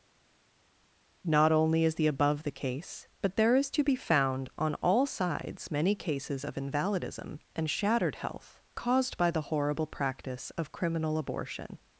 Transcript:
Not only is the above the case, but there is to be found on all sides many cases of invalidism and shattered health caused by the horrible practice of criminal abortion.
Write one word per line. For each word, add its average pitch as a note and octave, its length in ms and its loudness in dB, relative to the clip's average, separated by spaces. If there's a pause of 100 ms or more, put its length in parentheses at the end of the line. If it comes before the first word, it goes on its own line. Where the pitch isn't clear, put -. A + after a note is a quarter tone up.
(1300)
Not D#3 240 6
only D#3+ 320 4
is D#3+ 120 2
the D#3 100 2
above D3 380 2
the C#3+ 80 -2
case, - 560 -6 (120)
but F#3+ 160 0
there A3+ 200 4
is C#4 160 2
to C#4+ 120 2
be C4+ 120 4
found C3+ 520 2 (120)
on D3+ 160 0
all A#3 320 2
sides - 640 -4
many E3 240 2
cases C#3 480 -4
of - 120 -6
invalidism D3 840 -4 (160)
and D#3+ 120 0
shattered G3+ 480 0
health - 460 -10 (140)
caused B3+ 420 0
by F3 140 2
the D3+ 180 -4
horrible D3 380 0
practice - 640 -6
of - 200 -6
criminal D#3+ 460 0
abortion. - 640 -6 (200)